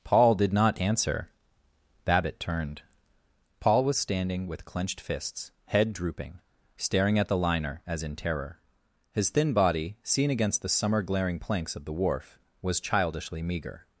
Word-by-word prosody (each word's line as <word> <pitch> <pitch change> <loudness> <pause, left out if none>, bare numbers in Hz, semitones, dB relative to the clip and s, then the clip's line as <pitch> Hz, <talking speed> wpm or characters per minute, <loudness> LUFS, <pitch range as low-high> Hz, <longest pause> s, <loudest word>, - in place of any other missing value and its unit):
Paul 120 -2 +7
did 100 -1 +2
not 105 +1 +4
answer. 105 +5 +1 0.8
Babbitt - - +2
turned. 80 -3 -4 0.8
Paul - - +5
was 140 0 +1
standing 95 -1 -1
with 80 -3 -9
clenched 90 +1 -4
fists, - - -6
head 105 +1 +2
drooping, 85 -4 -7 0.4
staring 100 +2 +2
at 100 - +2
the 100 - +1
liner 85 -3 -1
as 85 -2 -4
in 75 -2 -6
terror. 80 -4 -5 0.5
His 100 -2 +2
thin 150 +4 +2
body, 90 -2 +2
seen 140 +1 +3
against 110 -5 +1
the 95 - -6
summer 105 +3 +3
glaring 95 -2 -1
planks 85 -2 -3
of 70 - -11
the 75 - -6
wharf, 90 +3 -2 0.2
was 90 -2 0
childishly 85 -5 -1
meager. 85 -2 -6
95 Hz, 155 wpm, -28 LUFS, 85-105 Hz, 0.8 s, Paul